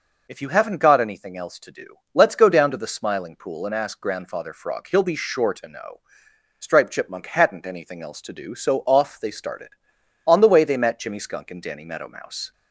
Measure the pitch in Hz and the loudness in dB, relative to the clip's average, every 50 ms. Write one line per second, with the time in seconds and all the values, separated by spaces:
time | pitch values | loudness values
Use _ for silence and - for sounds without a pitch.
0 | _ _ _ _ _ _ 127 - 139 135 151 196 220 226 196 151 - 151 143 123 | _ _ _ _ _ _ -14 -12 -10 -2 0 0 0 0 -2 2 6 6 6 6
1 | 117 107 98 87 - 98 90 90 90 87 - - - - _ - - - - _ | 4 -2 -4 -12 -14 -12 -10 -10 -10 -10 -12 -18 -20 -20 _ -20 -20 -20 -20 _
2 | _ _ _ 156 202 220 - - 226 202 170 156 147 143 127 101 110 - - - | _ _ _ 4 4 4 6 4 4 6 6 4 4 2 -2 -6 -8 -10 -10 -6
3 | - 107 101 98 90 82 82 _ - 95 82 78 92 101 107 110 110 101 - _ | -4 -4 -4 -4 -6 -8 -16 _ -12 -10 -8 -8 -6 -6 -4 -6 -6 -8 -10 _
4 | - 117 92 92 92 - - 87 82 80 78 - - 82 57 55 _ - - 196 | -6 -4 -4 -4 -8 -8 -10 -8 -8 -10 -14 -10 -8 -8 -8 -8 _ 0 0 0
5 | 190 180 160 - - - - 131 117 104 92 - - 80 73 65 50 50 50 _ | 0 0 -6 -6 -8 -8 -4 -2 -2 -2 -2 -6 -14 -18 -18 -18 -16 -16 -18 _
6 | _ _ _ _ _ _ _ _ _ _ _ _ - - 170 151 123 - - 143 | _ _ _ _ _ _ _ _ _ _ _ _ -4 4 4 4 4 4 -4 -6
7 | 120 - 92 90 - - - 165 170 - 98 85 - 92 92 87 80 _ 92 85 | -6 -6 -10 -14 -12 -8 2 2 2 2 0 -10 -12 -12 -12 -12 -12 _ -14 -12
8 | 80 73 73 - - - 92 80 71 85 120 - - 151 135 131 - 127 135 139 | -12 -14 -14 -16 -16 -16 -14 -14 -12 -14 -12 -6 -2 -2 -2 -2 0 4 4 4
9 | 143 139 - - - 107 - - - - - - - - _ _ _ _ _ _ | 2 0 -8 -10 -10 -10 -10 -10 -10 -10 -10 -10 -16 -20 _ _ _ _ _ _
10 | _ _ _ _ _ 160 170 190 214 220 190 156 156 143 139 127 120 117 113 _ | _ _ _ _ _ 4 6 8 8 8 8 6 6 4 0 0 0 0 0 _
11 | - 110 101 104 - - - 76 76 - 90 90 85 85 73 73 78 82 82 78 | -8 -10 -8 -10 -10 -10 -10 -10 -10 -12 -16 -12 -10 -10 -12 -12 -12 -12 -10 -10
12 | 65 60 - - - - - - - - _ _ _ _ | -10 -14 -16 -18 -18 -16 -14 -14 -14 -14 _ _ _ _